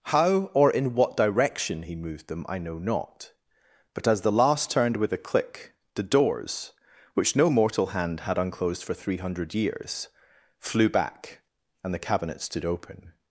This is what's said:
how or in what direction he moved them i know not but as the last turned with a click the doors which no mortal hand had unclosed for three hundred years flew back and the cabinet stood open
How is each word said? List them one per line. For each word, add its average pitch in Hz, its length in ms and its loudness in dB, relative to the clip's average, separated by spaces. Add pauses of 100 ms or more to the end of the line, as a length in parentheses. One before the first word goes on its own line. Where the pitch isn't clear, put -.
how 190 480 2
or 139 180 6
in 127 240 0
what 123 200 4
direction 104 680 0
he 85 120 -8
moved 82 320 -8
them 82 220 -6
i 92 80 -4
know 82 200 -6
not 95 540 -6 (640)
but - 140 -2
as 107 140 4
the 107 100 4
last 131 400 2
turned 120 260 2
with 107 160 0
a - 40 -2
click - 560 -4 (220)
the 107 80 -2
doors 95 720 0 (400)
which - 220 0
no 156 140 6
mortal 110 380 2
hand 87 340 -2
had 92 160 -2
unclosed 92 460 -2
for 90 100 -6
three 92 240 -4
hundred 87 360 -6
years - 560 -4 (500)
flew 110 300 2
back - 520 -4 (420)
and 92 100 -4
the 87 60 -6
cabinet 92 420 -4
stood - 240 -6
open - 480 -6 (160)